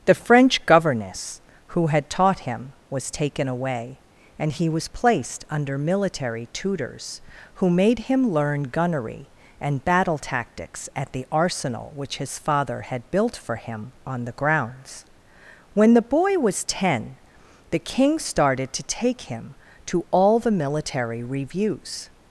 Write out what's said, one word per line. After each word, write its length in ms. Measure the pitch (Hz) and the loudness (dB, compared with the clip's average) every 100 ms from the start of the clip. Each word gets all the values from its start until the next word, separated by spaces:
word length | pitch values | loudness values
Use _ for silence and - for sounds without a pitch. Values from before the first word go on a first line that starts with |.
The 100 | - | 4
French 500 | 180 - 240 254 - | 4 8 8 8 4
governess 760 | - 165 165 120 95 - - - - - - | 6 6 6 -2 -4 -10 -12 -14 -20 -20 -4
who 200 | 175 165 | 0 2
had 220 | 151 139 | 0 0
taught 300 | - 190 185 | 2 2 2
him 340 | - 113 135 - _ | -6 -8 -10 -18 _
was 220 | 139 - | -8 -8
taken 360 | - 147 - 135 | -4 -4 -2 -4
away, 520 | 123 131 123 120 131 _ _ - - | -4 -4 -4 -8 -16 _ _ -20 -4
and 120 | 156 | -4
he 160 | - 165 | 0 0
was 200 | 160 - | 0 -6
placed 580 | - 240 190 117 - - | 0 2 2 -2 -12 -6
under 280 | 151 139 139 | -4 -4 -2
military 720 | 151 196 196 - 127 113 117 | -2 0 -2 -4 -6 -6 -10
tutors 720 | - 190 190 117 - - - - - - | -6 -4 -4 -6 -8 -14 -14 -18 -20 -20
who 140 | - 185 | 0 2
made 300 | 175 202 240 | 4 4 2
him 320 | 226 262 254 | 0 2 2
learn 320 | 156 147 143 | 2 0 -2
gunnery 640 | 135 160 175 156 113 - 135 - - - | -2 -2 0 0 -4 -10 -16 -20 -20 -8
and 260 | 143 139 | -4 -2
battle 320 | - 180 185 151 | 2 2 2 -2
tactics 720 | - 127 113 - 82 - - | -2 -4 -6 -12 -16 -14 -12
at 180 | - 139 | -10 -8
the 120 | 131 127 | -8 -2
arsenal 600 | 156 175 - 143 110 113 | 0 0 0 -6 -6 -10
which 220 | 143 139 - | -12 -10 -8
his 220 | 139 - | -8 -6
father 420 | - 143 139 117 | 0 0 0 -6
had 300 | 104 127 - | -6 -8 -2
built 240 | 185 233 | 0 0
for 220 | - - 113 | -4 -8 -8
him 340 | - 110 113 - | -8 -10 -12 -14
on 220 | - 127 | -10 -8
the 60 | 120 | -8
grounds. 760 | - 143 156 113 131 - - - - _ - - - _ | -2 0 2 -2 -8 -18 -20 -20 -20 _ -20 -20 -20 _
When 200 | 202 220 | 4 6
the 80 | 240 | 6
boy 380 | 226 294 392 392 | 6 2 2 2
was 240 | 226 - | 0 -2
ten 540 | - - 190 123 120 131 - - - - - | -6 -2 0 0 -4 -16 -20 -20 -20 -20 -4
the 100 | 165 | -4
King 400 | - - 277 311 | -2 2 2 2
started 540 | - - 143 127 131 | -2 2 2 2 -4
to 100 | - | -8
take 380 | - - 240 240 | -8 -2 -2 -2
him 340 | - 113 131 - - - | -10 -12 -12 -18 -20 -18
to 180 | - 175 - | -4 -4 2
all 280 | 180 196 226 | 4 6 4
the 120 | 233 | 2
military 720 | 202 139 151 - 135 117 117 | 0 0 -4 -4 -4 -4 -6
reviews. 840 | 120 139 135 175 214 139 - - - _ _ | -6 -6 -6 -2 -2 -2 -8 -14 -14 _ _